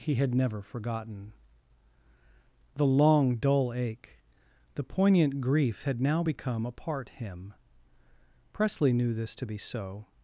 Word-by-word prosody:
He 150 -3 -1
had 130 0 +1
never 125 -5 0
forgotten. 110 -2 -8 1.4
The 145 0 +2
long, 140 -1 +5
dull 135 +1 +2
ache, 120 -1 -6 0.6
the 145 - -5
poignant 170 -5 +3
grief 130 -3 +1
had 135 -4 -2
now 155 +5 +2
become 125 -8 -3
a 120 - -6
part 140 0 -7
him. 100 -4 -11 1.0
Presley 155 -11 +2
knew 120 -1 +1
this 115 0 -5
to 130 - -6
be 110 -1 -7
so. 100 -1 -8
125 Hz, 135 wpm, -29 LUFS, 115-140 Hz, 1.4 s, long